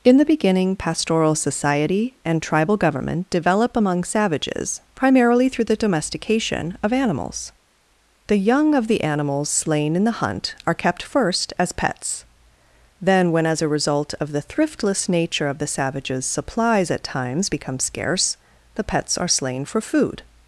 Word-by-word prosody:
In 250 +1 +9
the 300 - +6
beginning 190 - +2
pastoral 165 -2 +1
society 150 - 0
and 165 -1 0
tribal 155 +6 +2
government 165 0 -1
develop 190 +8 +2
among 185 -5 +1
savages 210 +3 -2
primarily 255 -1 +5
through 245 -3 -1
the 220 - +2
domestication 175 -2 -2
of 210 - 0
animals. 260 +1 -2 0.7
The 210 - +2
young 265 +10 +4
of 260 -6 +2
the 220 -4 +1
animals 145 -1 -1
slain 150 +1 +1
in 185 - +2
the 230 0 0
hunt 445 -1 -3
are - - +2
kept - - -1
first 250 - 0
as 180 -1 +1
pets: - - -4 0.7
then, 185 -1 +4
when 165 0 +2
as 160 -1 0
a 160 - +1
result 150 0 -1
of 150 -1 -6
the 145 0 -2
thriftless 215 - -1
nature 170 -4 0
of 140 0 -5
the 150 - -4
savages 135 -2 -3
supplies 210 - 0
at - - -3
times 135 +9 -3
become 140 -3 -6
scarce, - - +1 0.4
the - - -4
pets - - -1
are 180 - -2
slain 135 -4 +1
for 220 +8 -2
food. 255 +1 -1
175 Hz, 160 wpm, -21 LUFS, 150-220 Hz, 0.7 s, In